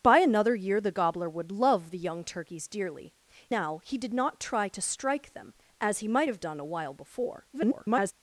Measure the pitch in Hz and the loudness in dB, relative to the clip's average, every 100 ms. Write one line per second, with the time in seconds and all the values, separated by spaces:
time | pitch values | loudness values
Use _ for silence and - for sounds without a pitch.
0 | 240 285 359 214 214 233 190 202 202 185 | 8 8 8 4 4 2 0 0 0 2
1 | 170 175 170 160 165 196 262 214 160 180 | 0 0 -6 -6 -8 2 4 4 0 -6
2 | 170 170 165 180 160 165 - 208 185 139 | -6 -6 -8 -10 -10 -12 -10 -6 -6 -6
3 | - _ _ - _ 226 156 156 - 262 | -16 _ _ -20 _ -2 -2 -6 -6 -6
4 | 240 247 277 - - 226 202 - - - | -2 0 -2 -4 -4 -2 -2 -4 -6 -4
5 | 269 285 - - - - _ _ 214 208 | -2 -4 -6 -18 -18 -20 _ _ -2 -2
6 | 214 240 302 202 165 156 147 165 151 139 | 0 2 2 -2 -8 -8 -6 -6 -6 -10
7 | 139 - - - _ 269 226 - - 226 | -14 -6 -6 -6 _ -2 0 0 0 0
8 | 196 _ | 0 _